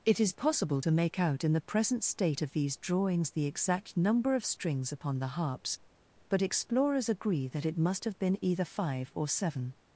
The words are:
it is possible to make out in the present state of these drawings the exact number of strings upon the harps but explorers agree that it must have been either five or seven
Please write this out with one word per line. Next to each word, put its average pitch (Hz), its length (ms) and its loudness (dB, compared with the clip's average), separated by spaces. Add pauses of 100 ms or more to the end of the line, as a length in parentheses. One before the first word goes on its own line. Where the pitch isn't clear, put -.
it 220 160 4
is 208 140 2
possible 165 480 2
to 156 120 2
make 165 280 2
out 160 240 2
in 156 80 4
the 156 80 4
present 220 460 -2
state 160 360 -2
of 147 120 -4
these 143 240 -2
drawings 180 540 0
the 151 140 0
exact 180 520 -2
number 226 360 2
of 254 120 -2
strings 135 480 -4
upon 139 260 -4
the 131 160 -6
harps 147 420 -4 (520)
but 190 140 2
explorers 262 680 0
agree 185 380 0
that 147 180 -4
it 160 140 0
must 175 240 0
have 208 160 -4
been 185 220 2
either 185 240 0
five 135 500 -4
or 151 140 -2
seven 131 480 -4 (200)